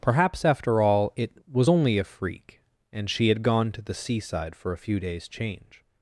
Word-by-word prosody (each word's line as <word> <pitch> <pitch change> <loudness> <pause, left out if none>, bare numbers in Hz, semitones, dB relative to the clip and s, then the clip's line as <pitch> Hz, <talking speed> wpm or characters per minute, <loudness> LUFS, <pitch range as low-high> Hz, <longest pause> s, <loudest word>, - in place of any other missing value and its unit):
Perhaps 175 +10 +2
after 125 -8 +3
all 105 -1 +4
it 115 -2 -3
was 125 +1 +3
only 150 -11 +5
a 100 - +1
freak, - - -10 0.3
and 105 -2 -7
she 115 +4 +2
had 110 0 +3
gone 115 -2 +2
to 110 - -12
the 110 - -7
seaside 95 - -5
for 90 - -6
a 90 - -6
few 100 +3 -3
days' 85 -2 -7
change. 110 -5 -9
110 Hz, 200 wpm, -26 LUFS, 100-120 Hz, 0.3 s, only